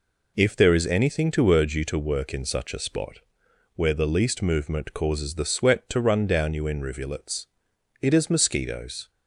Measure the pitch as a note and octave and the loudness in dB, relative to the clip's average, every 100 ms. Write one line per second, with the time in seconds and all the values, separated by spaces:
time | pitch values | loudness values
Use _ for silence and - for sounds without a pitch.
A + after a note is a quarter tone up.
0 | _ _ _ - G2+ - F#2+ E2+ E2+ F#2 | _ _ _ 0 0 6 6 6 2 2
1 | C#3 - D#3+ D#3 A2 D#2+ D2+ D#2 D#2 D#2+ | 2 0 0 2 6 6 4 -2 -2 -4
2 | D2+ C#2+ C#2 C#2 C2+ B1+ - - - - | -2 -2 -4 -8 -6 -6 -6 -10 -8 -8
3 | G#1 - _ _ _ _ _ - E2 D2+ | -8 -12 _ _ _ _ _ -2 0 2
4 | D#2 E2 A#2+ - F2+ D#2+ D2 D#2 D2 - | 0 2 0 0 0 0 0 -6 -6 -4
5 | D#2 D2 D2 D#2+ D2+ - - A#2+ _ B2+ | -2 -2 -6 -6 -4 0 2 0 _ -2
6 | A#2 G#2+ G2+ E2+ D#2 D#2 D2+ D2 C2+ C2 | 0 0 2 0 0 -2 -4 -4 -6 -8
7 | C2+ C#2+ - - - _ _ _ _ _ | -8 -10 -10 -12 -12 _ _ _ _ _
8 | C3+ D#3+ D#3 E3 - - B1 A#1+ B1 - | 2 2 2 0 0 -2 -4 -8 -10 -14
9 | - _ | -18 _